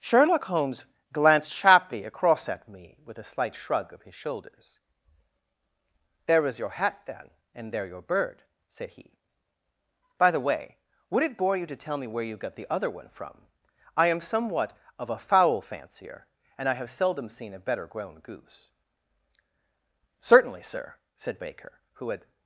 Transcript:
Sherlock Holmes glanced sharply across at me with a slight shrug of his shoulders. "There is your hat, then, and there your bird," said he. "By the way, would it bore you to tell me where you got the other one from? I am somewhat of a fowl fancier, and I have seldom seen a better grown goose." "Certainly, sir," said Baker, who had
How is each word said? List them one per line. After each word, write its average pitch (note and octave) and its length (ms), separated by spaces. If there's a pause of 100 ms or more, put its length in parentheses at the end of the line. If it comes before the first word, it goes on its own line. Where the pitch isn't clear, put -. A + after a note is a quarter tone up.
Sherlock D4+ 420
Holmes C#3+ 400 (280)
glanced D3+ 400
sharply F3+ 520
across D#3 440
at F2+ 180
me F#2 380
with A2+ 140
a A2 40
slight A#2 300
shrug A2 400
of - 80
his - 140
shoulders. - 640 (1500)
"There D#3+ 220
is A#2+ 100
your G#2+ 140
hat, - 340
then, - 240 (240)
and A2+ 180
there G#2 140
your F2+ 160
bird," F3+ 400 (260)
said - 240
he. - 280 (1000)
"By F3+ 140
the D#3+ 80
way, A#2+ 400 (320)
would G#3 100
it C#4+ 160
bore F#3+ 180
you F3 120
to D3 80
tell D3 220
me C3 100
where A2+ 160
you A2+ 120
got G2+ 200
the A#2 120
other F3+ 220
one E2+ 200
from? - 360 (500)
I E3 120
am E3+ 140
somewhat G3+ 540 (220)
of A#2+ 140
a A2 80
fowl E3 420
fancier, - 680 (300)
and C3+ 100
I C3 60
have B2 160
seldom D#3 400
seen G#2+ 240
a F#2+ 60
better G2+ 260
grown F2 360
goose." - 500 (1500)
"Certainly, D#3 460
sir," - 320 (200)
said G#2+ 220
Baker, - 420 (140)
who B2 160
had G2 160 (200)